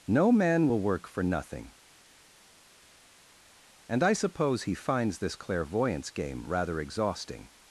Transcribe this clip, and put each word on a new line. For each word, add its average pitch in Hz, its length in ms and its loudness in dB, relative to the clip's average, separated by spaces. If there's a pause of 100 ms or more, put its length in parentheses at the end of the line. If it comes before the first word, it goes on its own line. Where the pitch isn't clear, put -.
No 175 240 6
man 165 360 6
will 117 140 2
work 95 260 0
for - 160 -6
nothing, 73 520 -2 (2250)
and 120 140 0
I 185 100 4
suppose 151 520 0
he 95 100 -2
finds 117 460 -2
this 92 160 -4
clairvoyance 90 720 -4
game 67 360 -6
rather 85 340 -2
exhausting. 90 720 -6 (180)